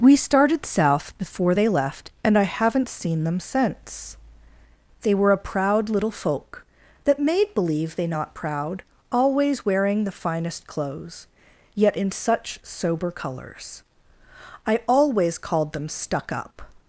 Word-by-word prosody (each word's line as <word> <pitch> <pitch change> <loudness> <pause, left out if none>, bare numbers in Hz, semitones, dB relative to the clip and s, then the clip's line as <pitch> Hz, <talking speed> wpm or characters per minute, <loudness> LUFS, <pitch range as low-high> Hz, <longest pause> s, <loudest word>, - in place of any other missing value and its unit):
We 265 +3 +11
started 285 +3 +4
south 145 0 +2
before 180 -1 0
they 205 +4 +4
left 140 -9 -2
and 215 -2 +6
I 200 - +5
haven't 230 +7 +1
seen 165 -6 -3
them 165 +2 -1
since. 210 - -3 0.9
They 210 -3 +3
were 200 0 +4
a 200 - +7
proud 200 +3 0
little 215 +1 +1
folk, 475 - -5 0.4
that 285 -1 +3
made 380 +8 +2
believe 160 -2 -1
they 175 - -1
not 155 -2 -4
proud, 155 +3 -5 0.3
always 275 +1 +2
wearing 200 +2 +2
the - - -3
finest 170 -2 -5
clothes, 150 +3 -8 0.5
yet 210 -1 +3
in 195 -1 -1
such 230 +3 -2
sober 175 0 -3
colors. 130 -6 -11 0.8
I 220 +1 +2
always 240 - +3
called 155 -2 -2
them 155 0 -6
stuck - - -4
up." - - -9
195 Hz, 140 wpm, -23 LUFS, 165-230 Hz, 0.9 s, We